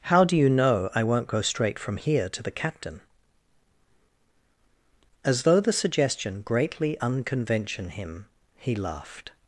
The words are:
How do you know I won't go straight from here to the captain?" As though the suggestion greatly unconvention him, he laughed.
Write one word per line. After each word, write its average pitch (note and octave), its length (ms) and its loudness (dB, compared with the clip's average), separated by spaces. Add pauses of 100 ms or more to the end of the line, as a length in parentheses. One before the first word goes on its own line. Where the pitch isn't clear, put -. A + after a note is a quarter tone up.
How F3+ 200 6
do F3 120 4
you C#3+ 140 6
know B2+ 460 4
I A2+ 80 2
won't A#2 240 0
go A2 140 -2
straight - 380 -2
from G2+ 180 -6
here C#3 320 -2
to - 140 -12
the B2 80 -6
captain?" - 500 -8 (2250)
As B2+ 200 0
though E3+ 160 6
the G3+ 140 0
suggestion B2+ 680 0
greatly D3+ 600 0
unconvention A#2 920 -2
him, F2+ 360 -12 (300)
he A#2 200 -4
laughed. D#2+ 560 -8 (140)